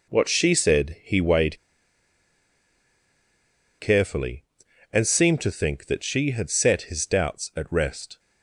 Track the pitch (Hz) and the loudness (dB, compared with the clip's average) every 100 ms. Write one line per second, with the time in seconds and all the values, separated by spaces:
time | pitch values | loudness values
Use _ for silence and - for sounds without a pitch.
0 | _ 113 - - 175 170 - 73 71 - | _ 0 0 2 2 2 4 2 0 -10
1 | - 98 85 82 80 - _ _ _ _ | -2 0 4 2 2 -4 _ _ _ _
2 | _ _ _ _ _ _ _ _ _ _ | _ _ _ _ _ _ _ _ _ _
3 | _ _ _ _ _ _ _ _ - 101 | _ _ _ _ _ _ _ _ 2 2
4 | 95 73 64 65 _ _ _ _ _ 107 | 2 -4 -6 -8 _ _ _ _ _ 0
5 | 113 - 170 160 104 - 78 71 - - | 0 2 2 2 -2 -2 -4 -4 -6 -6
6 | - 131 143 117 85 - 123 95 - 78 | -4 -4 -2 -4 -4 0 2 0 -4 -10
7 | - 98 78 - - - 73 85 71 - | -2 0 0 -6 -12 -10 -2 -2 -2 -6
8 | - - _ _ | -18 -20 _ _